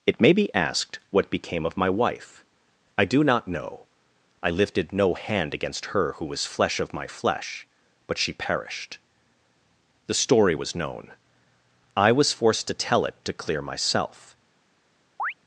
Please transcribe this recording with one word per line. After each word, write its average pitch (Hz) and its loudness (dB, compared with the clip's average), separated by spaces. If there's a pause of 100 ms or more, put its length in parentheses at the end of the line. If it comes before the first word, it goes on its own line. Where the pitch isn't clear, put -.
It - 2
may 131 8
be 202 2
asked - -2 (120)
what 95 2
became 87 -4
of 82 -4
my 95 2
wife. 98 -4 (540)
I 101 6
do 139 2
not 127 2
know. 80 -8 (560)
I 87 0
lifted 90 0
no 98 2
hand 87 -4
against 69 -8
her 80 -2
who - -8
was 71 -6
flesh - -2
of 85 -4
my 71 -8
flesh, - -4 (400)
but - -4
she - -4
perished. - -6 (1080)
The 107 -4
story 101 4
was 69 -6
known. 65 -8 (840)
I 104 6
was 143 4
forced 110 2
to 117 -4
tell 98 0
it - -6
to - -6
clear 76 -4
myself. - -4 (1120)